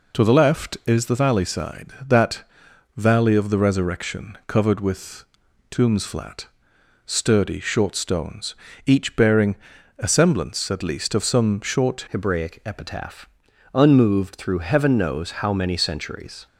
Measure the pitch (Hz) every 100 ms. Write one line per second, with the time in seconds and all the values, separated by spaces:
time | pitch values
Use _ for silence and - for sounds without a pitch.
0 | _ - 107 139 143 160 - - - 117
1 | - 123 139 110 90 - 78 - - -
2 | 135 120 110 - - _ - _ _ -
3 | 110 113 113 107 101 101 101 95 87 85
4 | - 92 98 - - 110 107 98 98 92
5 | - - _ _ _ _ _ - 120 104
6 | - 80 50 - - _ _ _ _ _
7 | - - - 107 87 82 - - 98 -
8 | - 87 - 110 - - - - - 135
9 | - - 110 110 104 98 - - _ -
10 | 113 - 175 120 65 - - 98 87 71
11 | - 107 - 123 113 101 - - 127 123
12 | - 107 95 87 80 - 110 - 87 98
13 | - - - _ _ _ _ 127 151 135
14 | 113 98 95 - - 90 85 143 143 120
15 | 85 69 85 - 104 98 90 87 - 78
16 | - - - - -